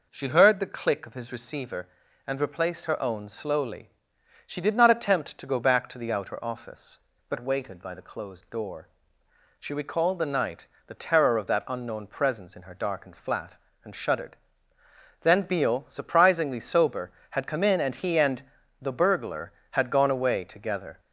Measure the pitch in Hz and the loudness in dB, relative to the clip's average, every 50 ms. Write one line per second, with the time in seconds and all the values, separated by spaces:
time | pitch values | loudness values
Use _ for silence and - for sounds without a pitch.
0 | _ _ _ - 143 127 127 165 190 214 208 185 196 156 - - - 170 147 - | _ _ _ -8 -6 2 6 8 8 8 8 4 -4 -6 -6 0 0 0 0 0
1 | - 120 - 131 117 - 127 113 - - - 147 131 120 95 90 90 _ _ _ | -4 -12 -10 -10 -10 -8 -8 -8 -8 -8 -6 -8 -6 -6 -6 -8 -8 _ _ _
2 | _ _ _ _ _ - 135 135 147 139 - - 165 175 165 - - - 156 - | _ _ _ _ _ -8 -2 -2 -2 -4 -2 -2 -2 -2 -2 -6 -4 -4 -2 -2
3 | - 123 113 104 104 104 - - - 147 147 151 139 120 95 - - _ _ _ | -2 -4 -4 -4 -8 -12 -14 -10 -4 -2 0 0 0 -2 -6 -10 -14 _ _ _
4 | _ _ _ _ _ _ _ - _ - - 185 156 208 208 226 240 233 226 233 | _ _ _ _ _ _ _ -20 _ -10 -8 -2 -2 0 4 6 6 6 6 4
5 | - - 196 165 147 - - - - 135 135 123 120 135 127 123 123 - - 127 | 4 2 2 2 2 -8 -12 -14 -4 -2 -2 2 2 2 2 2 0 -4 -12 -8
6 | 117 113 110 101 95 - - - - 117 113 - - - - - - - - _ | -4 -2 -2 -4 -4 -6 -10 -8 -6 -8 -8 -8 -10 -16 -16 -16 -16 -18 -20 _
7 | _ _ _ _ _ _ 147 135 123 127 135 139 127 - 95 87 - 92 90 82 | _ _ _ _ _ _ -8 -6 -2 -2 -2 -2 -2 -8 -16 -12 -10 -10 -10 -10
8 | - - - 120 104 98 95 90 - _ - 117 107 98 87 80 80 _ _ _ | -14 -14 -12 -10 -10 -10 -12 -16 -16 _ -6 -6 -6 -6 -8 -12 -14 _ _ _
9 | _ _ _ _ _ _ _ _ _ _ _ _ - - 147 147 147 - - 170 | _ _ _ _ _ _ _ _ _ _ _ _ -10 -8 -6 -6 -6 -4 -2 0
10 | 160 180 190 170 165 143 139 135 117 92 85 - - _ _ _ _ _ 110 _ | 0 0 0 -2 -2 -2 0 -2 -2 -2 -6 -12 -18 _ _ _ _ _ -12 _
11 | - - 165 160 151 127 117 110 98 90 110 104 - - 131 127 120 120 110 107 | -2 2 4 6 6 6 4 2 2 0 0 0 0 -4 -8 -6 -6 -6 -6 -8
12 | 104 - - - 147 135 120 104 92 87 - 98 87 95 90 - 113 101 98 92 | -10 -12 -4 -2 -2 -2 -2 -4 -12 -16 -16 -18 -16 -16 -8 -6 -4 -4 -4 -6
13 | - 98 87 - - - 123 95 80 85 - _ _ _ _ _ _ 110 101 - | -10 -18 -20 -12 -6 -4 -4 -4 -4 -10 -18 _ _ _ _ _ _ -16 -12 -6
14 | - - 135 117 78 - - _ _ _ _ _ _ _ _ _ _ _ _ - | 0 0 0 0 -2 -14 -16 _ _ _ _ _ _ _ _ _ _ _ _ -20
15 | - - _ _ - 165 175 202 190 - 185 170 143 117 117 135 139 - - - | -20 -20 _ _ 4 4 4 4 4 0 0 2 2 2 2 0 -4 -8 -10 -10
16 | 135 - - 165 175 190 180 160 160 139 131 113 - - - 170 165 135 113 98 | -8 2 6 8 8 8 6 4 -2 -2 -4 -4 -4 2 4 4 4 4 2 -4
17 | 90 92 _ _ _ _ - 139 127 - 156 160 196 208 196 180 147 135 123 - | -8 -8 _ _ _ _ -6 -6 -4 -4 -2 0 2 2 2 2 0 -2 -4 -4
18 | - 185 170 160 147 135 131 123 - _ _ _ _ _ _ _ 131 135 127 120 | -4 0 2 4 4 2 0 -4 -8 _ _ _ _ _ _ _ -8 -8 0 2
19 | 170 196 196 147 120 98 82 78 82 - _ _ _ _ - 135 127 120 135 139 | 2 2 2 0 -4 -6 -6 -8 -8 -10 _ _ _ _ -2 -2 -2 2 4 4
20 | 139 139 135 127 127 127 117 98 90 - - 104 107 113 104 95 95 80 73 _ | 4 4 2 0 0 0 0 0 -4 -8 -14 -8 -4 -4 -4 -4 -6 -12 -16 _
21 | _ _ | _ _